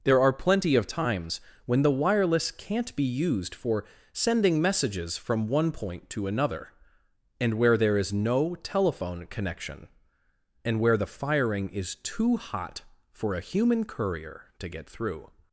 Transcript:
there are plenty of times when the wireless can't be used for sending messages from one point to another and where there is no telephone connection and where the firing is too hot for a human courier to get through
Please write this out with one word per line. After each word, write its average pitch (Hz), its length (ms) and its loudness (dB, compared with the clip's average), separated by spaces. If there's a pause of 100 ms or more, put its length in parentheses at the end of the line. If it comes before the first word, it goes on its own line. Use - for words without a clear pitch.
there 131 160 6
are 131 140 6
plenty 185 420 2
of 110 120 4
times 95 540 -4 (240)
when 123 180 2
the 147 80 4
wireless 165 600 2
can't - 440 -6
be 147 80 0
used 123 500 -2
for 110 320 -2 (280)
sending 196 480 2
messages 101 560 -2
from 113 300 -2
one 151 240 2
point 90 400 -8
to 101 160 -4
another 104 420 -2 (680)
and 117 160 0
where 117 220 6
there 104 200 4
is 98 140 0
no 123 440 0
telephone 92 720 -2
connection 85 640 -8 (760)
and 113 140 0
where 113 180 4
the 101 100 0
firing 120 640 -2
is 95 260 -6
too 233 400 -2
hot - 460 -8 (280)
for 104 240 -4
a 87 60 -4
human 226 440 0
courier 82 760 -6
to 90 100 -8
get 78 200 -10
through 92 420 -8 (220)